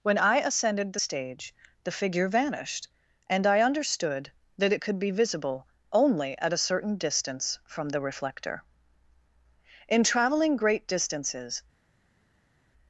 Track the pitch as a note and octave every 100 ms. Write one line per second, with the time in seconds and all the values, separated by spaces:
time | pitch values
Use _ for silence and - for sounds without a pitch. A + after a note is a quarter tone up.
0 | G#3 G3+ F#3+ C4 C#4 - A3+ G3+ G3+ G3+
1 | - D3 B2+ B2+ - _ - _ F3 -
2 | G3 F3 F#3+ A3+ C#4+ E3 - - - _
3 | _ _ - F#3+ G3+ G3+ A#3+ D4 C#4+ -
4 | D#3+ C3+ C#3+ _ _ - G3 G#3 - G3
5 | G3+ F#3+ A3+ D#3+ C#3+ C3 - _ _ G#3
6 | C#4+ F3 C#3 C3+ E3 E3 - F#3 G#3 G3+
7 | D3+ - - C3 - - _ - D3 C#3+
8 | C#3 - C3+ - - - _ _ _ _
9 | _ _ _ _ _ _ _ - - A3+
10 | A3 A#3+ B3 D4+ D#4 C4 G#3+ G#3+ - F3+
11 | - D3+ C3+ C3 B2 - _ _ _ _
12 | _ _ _ _ _ _ _ _